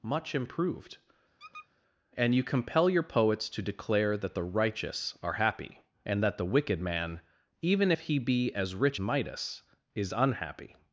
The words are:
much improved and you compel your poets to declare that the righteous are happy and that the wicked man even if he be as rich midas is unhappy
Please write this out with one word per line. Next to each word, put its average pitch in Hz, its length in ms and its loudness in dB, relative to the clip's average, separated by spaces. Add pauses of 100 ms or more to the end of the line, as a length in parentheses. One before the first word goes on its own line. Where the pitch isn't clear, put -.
much 139 320 -4
improved 151 640 -2 (1160)
and 120 200 2
you 127 80 4
compel 156 480 2
your 175 140 2
poets 110 460 2
to - 120 -6
declare 104 560 0
that 98 160 -4
the 92 80 -2
righteous 98 800 -2
are 85 120 -2
happy 107 480 -2 (220)
and 104 200 0
that 101 120 2
the 92 100 -2
wicked 101 340 2
man 85 400 -4 (420)
even 190 300 4
if 160 100 2
he 147 180 0
be 123 340 2
as 95 220 -2
rich 135 260 0
midas 101 640 -4 (320)
is 98 200 -2
unhappy 117 600 -2 (180)